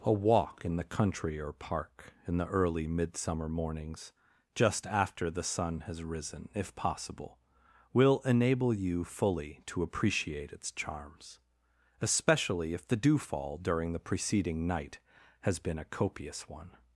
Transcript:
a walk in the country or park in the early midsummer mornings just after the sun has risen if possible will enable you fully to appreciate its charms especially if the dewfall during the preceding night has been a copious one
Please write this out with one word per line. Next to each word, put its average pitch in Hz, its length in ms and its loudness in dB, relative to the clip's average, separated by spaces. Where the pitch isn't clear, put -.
a 110 80 4
walk 104 540 4
in 85 120 0
the 85 60 -2
country 85 560 0
or 73 140 -6
park - 600 -8
in 87 100 0
the 87 100 0
early 85 400 2
midsummer 82 600 -2
mornings 80 640 -4
just - 320 2
after 95 420 0
the 85 140 -4
sun 85 380 -2
has 82 220 -8
risen 80 520 -8
if 101 180 -4
possible - 640 -6
will 135 320 6
enable 123 480 4
you 90 300 0
fully 82 640 -2
to - 160 -2
appreciate 80 680 -2
its - 200 -10
charms - 680 -10
especially 95 720 2
if 87 140 -6
the - 80 4
dewfall 104 640 2
during 85 340 0
the 82 60 -2
preceding 85 680 0
night 85 320 -2
has 95 180 0
been 82 180 -4
a 78 80 -8
copious - 640 -4
one 80 220 -14